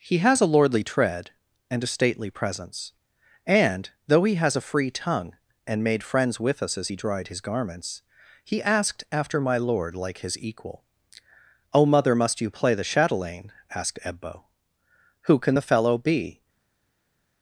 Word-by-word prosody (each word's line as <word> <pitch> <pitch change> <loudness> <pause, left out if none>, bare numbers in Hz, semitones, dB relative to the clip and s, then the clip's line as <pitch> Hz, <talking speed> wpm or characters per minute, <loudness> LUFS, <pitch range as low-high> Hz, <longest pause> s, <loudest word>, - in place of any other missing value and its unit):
He 180 - 0
has 255 +8 +5
a 205 - +6
lordly 140 -8 +4
tread, 90 -4 -1 0.4
and 125 -1 -3
a 125 - -2
stately 115 -5 0
presence, - - -7 0.5
and, 95 0 +3 0.2
though 155 +4 +6
he 215 +1 +3
has 160 -7 +1
a - - -4
free 145 -3 0
tongue, 130 - -4 0.3
and 110 -1 -2
made 110 -2 0
friends 130 -4 0
with 135 +5 -1
us - - -2
as 95 0 -5
he 100 - -6
dried 95 -1 -5
his 90 +1 -9
garments, 95 -10 -6 0.4
he 215 -1 -3
asked 205 0 +1
after 150 0 -2
my 130 -2 +1
lord 115 -8 -2
like 90 -1 -8
his 90 -1 -5
equal." 110 -1 -12 0.9
"O 145 +2 +7
mother, 145 -4 +5
must 115 0 +1
you 115 - -3
play 120 +3 +1
the 100 - -5
chatelaine?" 95 - 0 0.2
asked - - -5
Ebbo. 90 -1 -11 0.8
"Who - - +6
can 140 -1 +1
the 140 -1 0
fellow 120 +1 +4
be? 155 +7 -2
120 Hz, 165 wpm, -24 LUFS, 100-145 Hz, 0.9 s, O